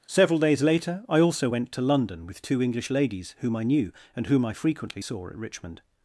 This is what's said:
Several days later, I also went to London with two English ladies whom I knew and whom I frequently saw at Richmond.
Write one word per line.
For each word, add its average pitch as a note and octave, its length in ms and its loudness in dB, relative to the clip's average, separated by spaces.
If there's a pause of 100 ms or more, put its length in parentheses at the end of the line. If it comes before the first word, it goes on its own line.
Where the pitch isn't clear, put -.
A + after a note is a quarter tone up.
Several E3 320 4
days D3+ 240 4
later, E3 440 0
I D#3 120 4
also E3 300 2
went A#2+ 260 -2
to B2+ 80 -6
London A#2 440 0
with - 160 -14
two B2+ 200 -2
English A#2+ 280 -2
ladies A#2+ 500 -2
whom A#2 160 -2
I A2 80 -4
knew B2 280 0 (240)
and A#2 100 -4
whom B2 200 2
I A2 80 -4
frequently B2 480 -4
saw F#2+ 300 -8
at - 80 -14
Richmond. F2 460 -12 (220)